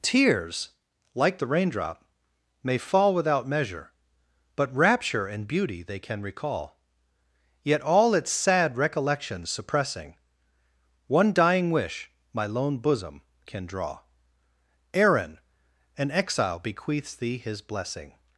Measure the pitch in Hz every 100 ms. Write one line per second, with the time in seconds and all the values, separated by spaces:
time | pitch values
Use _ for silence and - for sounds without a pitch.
0 | - 254 269 113 82 - - _ _ _
1 | _ 127 156 190 123 156 190 107 82 82
2 | _ _ _ _ _ _ 127 127 - 190
3 | 202 180 156 143 127 147 120 85 71 _
4 | _ _ _ _ _ - 139 131 180 240
5 | - 113 98 104 107 165 185 87 85 98
6 | - 104 101 - 151 104 73 _ _ _
7 | _ _ _ _ _ _ 143 147 143 185
8 | 233 190 - - - 185 160 120 147 151
9 | 139 143 - 92 85 - - 147 135 -
10 | 78 - _ _ _ _ _ _ _ _
11 | _ 143 214 180 170 185 175 160 90 -
12 | - _ _ 110 107 113 143 135 147 131
13 | 87 71 _ _ - 101 90 95 82 73
14 | _ _ _ _ _ _ _ _ _ 185
15 | 208 135 80 80 _ _ _ _ _ -
16 | 139 160 185 - 98 85 113 107 - 147
17 | - - 120 123 113 104 - 104 90 -
18 | 73 _ _